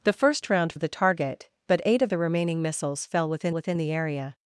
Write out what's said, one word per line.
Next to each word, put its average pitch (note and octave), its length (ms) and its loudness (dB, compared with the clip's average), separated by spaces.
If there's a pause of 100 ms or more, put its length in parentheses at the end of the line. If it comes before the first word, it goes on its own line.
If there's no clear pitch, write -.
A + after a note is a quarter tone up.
The G#3 100 2
first C#4+ 360 2
round F3 240 2
of D3 80 -12
the D#3+ 80 -2
target, D#3+ 600 -2 (160)
but F3 180 2
eight A#3+ 160 4
of B3 80 2
the F#3 100 0
remaining E3+ 440 0
missiles D3+ 440 -4
fell E3 220 0
within D#3+ 280 -2
within E3 280 -2
the D#3 140 -2
area. D3 440 -4 (240)